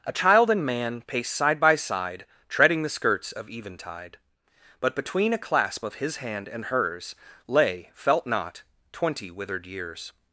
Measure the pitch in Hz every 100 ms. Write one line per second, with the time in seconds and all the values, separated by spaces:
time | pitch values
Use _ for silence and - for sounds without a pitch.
0 | - - 185 214 233 208 139 120 120 120
1 | - 123 120 - 147 156 156 156 - 95
2 | 90 92 - _ _ - 151 160 156 -
3 | 117 98 - - 110 113 101 90 87 85
4 | 87 - _ _ _ _ _ _ 127 -
5 | 135 185 214 226 - 147 98 - 107 -
6 | 147 - 123 104 98 113 110 131 90 87
7 | - - - - - 127 120 90 87 -
8 | - 160 123 110 85 - _ _ _ -
9 | 165 147 95 90 98 95 87 95 87 82
10 | - _ _